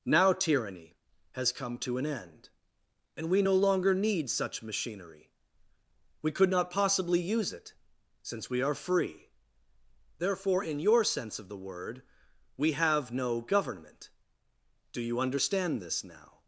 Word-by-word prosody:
Now 185 Hz, +4 st, +6 dB
tyranny 110 Hz, -, -1 dB, 0.4 s
has 125 Hz, -1 st, +2 dB
come 120 Hz, -1 st, -7 dB
to 125 Hz, -1 st, -2 dB
an 140 Hz, -, -2 dB
end, 100 Hz, -, -8 dB, 0.7 s
and 160 Hz, +1 st, -5 dB
we 195 Hz, +2 st, +4 dB
no 195 Hz, -1 st, +3 dB
longer 190 Hz, 0 st, +4 dB
need 190 Hz, -, 0 dB
such -, -, -2 dB
machinery; 100 Hz, -8 st, -7 dB, 0.9 s
we 155 Hz, -, +1 dB
could 190 Hz, +4 st, +4 dB
not 180 Hz, -1 st, +1 dB
possibly 190 Hz, -2 st, +3 dB
use 210 Hz, +4 st, 0 dB
it -, -, -14 dB, 0.5 s
since -, -, -7 dB
we 125 Hz, 0 st, 0 dB
are 145 Hz, +1 st, +1 dB
free. 180 Hz, -, -2 dB, 0.9 s
Therefore 190 Hz, +1 st, 0 dB
in 150 Hz, -2 st, -4 dB
your 220 Hz, +8 st, +5 dB
sense 110 Hz, -, -1 dB
of 105 Hz, -, -13 dB
the 100 Hz, -, -9 dB
word 95 Hz, +6 st, -9 dB, 0.5 s
we 150 Hz, +3 st, +2 dB
have 150 Hz, -4 st, +2 dB
no 125 Hz, -2 st, -1 dB
government. 115 Hz, -, -2 dB, 0.8 s
Do -, -, -4 dB
you 120 Hz, +1 st, -2 dB
understand 140 Hz, -, +1 dB
this 85 Hz, -2 st, -3 dB
now? -, -, -19 dB
150 Hz, 145 wpm, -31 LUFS, 120-190 Hz, 0.9 s, Now